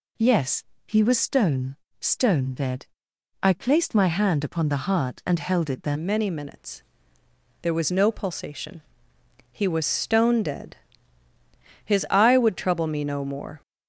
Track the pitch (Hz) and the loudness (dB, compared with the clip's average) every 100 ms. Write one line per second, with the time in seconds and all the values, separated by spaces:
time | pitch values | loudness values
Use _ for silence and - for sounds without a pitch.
0 | _ _ 226 208 131 - - - _ 214 | _ _ 2 2 0 -6 -8 -20 _ 2
1 | 214 247 - 269 190 131 131 139 _ _ | 2 2 0 2 2 0 -4 -8 _ _
2 | - - 240 156 127 127 135 127 - _ | -4 0 2 2 0 -4 -4 -4 -10 _
3 | _ _ _ _ 190 185 240 311 - 214 | _ _ _ _ 0 0 2 0 2 2
4 | 190 165 208 151 151 170 151 139 135 190 | 2 2 0 0 -2 -2 0 -2 0 0
5 | 131 - - 170 151 180 147 131 147 143 | -2 -4 -2 -2 0 -2 0 -4 -4 -4
6 | 170 214 214 160 147 - - - _ _ | -2 -2 -2 -4 -8 -12 -14 -14 _ _
7 | _ _ _ _ _ _ 170 160 160 180 | _ _ _ _ _ _ -4 -2 0 2
8 | 208 220 190 - 156 143 - 165 _ _ | 2 0 -8 -6 -10 -12 -12 -14 _ _
9 | _ _ _ _ _ - 196 160 151 - | _ _ _ _ _ -4 -2 0 -2 -4
10 | - 226 233 240 165 139 - - _ _ | 0 2 4 2 -2 -6 -12 -18 _ _
11 | _ _ _ _ _ _ _ - - 202 | _ _ _ _ _ _ _ -20 -2 -2
12 | - 190 226 254 233 185 185 165 160 151 | 2 4 6 6 2 0 -2 0 -2 -2
13 | 147 143 139 139 - 156 _ _ | -2 -4 -4 -6 -8 -12 _ _